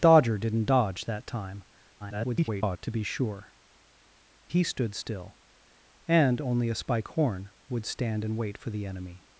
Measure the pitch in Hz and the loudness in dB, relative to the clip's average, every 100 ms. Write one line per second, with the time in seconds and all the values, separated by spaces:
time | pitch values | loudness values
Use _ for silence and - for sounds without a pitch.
0 | 165 165 120 107 113 113 107 131 104 92 | 10 8 8 0 0 0 4 2 2 -2
1 | - 107 - 113 95 98 - _ _ _ | -6 -8 -6 -8 -8 -12 -16 _ _ _
2 | 202 104 123 120 160 101 101 90 - 110 | -10 -6 -2 0 0 0 -2 -2 -4 -4
3 | 104 - 117 101 - _ _ _ _ _ | -4 -4 -4 -4 -14 _ _ _ _ _
4 | _ _ _ _ _ 175 175 - 117 - | _ _ _ _ _ 0 0 -2 -4 -4
5 | - 101 87 - _ _ _ _ _ _ | -8 -10 -10 -18 _ _ _ _ _ _
6 | - 165 139 120 139 120 117 110 - 117 | 2 4 4 2 0 0 0 -4 -2 -2
7 | - - 143 92 101 _ - 123 110 - | -2 0 0 0 -10 _ -8 -6 -6 -4
8 | 117 107 110 110 107 101 - 104 98 95 | -2 -2 -2 -4 -4 -6 -8 -6 -6 -8
9 | 90 87 _ | -10 -14 _